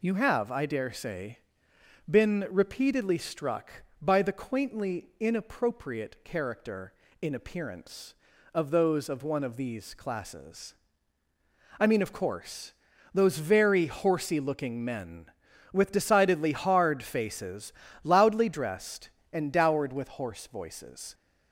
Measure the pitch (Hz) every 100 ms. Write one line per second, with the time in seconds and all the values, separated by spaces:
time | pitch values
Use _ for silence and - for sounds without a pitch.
0 | 180 190 269 135 104 131 147 147 127 -
1 | 123 92 101 123 _ _ _ _ _ _
2 | - 202 214 208 196 190 196 - 269 269
3 | 196 170 - - 139 110 - - - _
4 | 147 190 196 - - 262 269 214 196 180
5 | - _ 220 233 - - 240 233 147 113
6 | 104 - - 170 131 110 - 95 95 _
7 | _ _ 160 127 - 175 139 90 - -
8 | - _ _ _ _ 165 143 170 165 151
9 | 135 131 147 151 135 117 131 113 - -
10 | 135 113 95 78 71 - - _ _ _
11 | _ _ _ _ _ _ _ - 214 220
12 | 185 - 170 90 - - - _ _ _
13 | _ 190 190 156 156 214 214 190 165 -
14 | 196 180 - 156 139 135 131 117 120 113
15 | 87 85 82 _ _ - - 185 196 202
16 | - 208 190 165 156 143 190 185 165 143
17 | - 127 110 - 95 98 - - - -
18 | 147 180 220 214 226 156 113 92 - -
19 | - _ _ 165 147 170 165 156 143 135
20 | 131 - 127 101 - 110 85 - 62 65
21 | - - _ _ _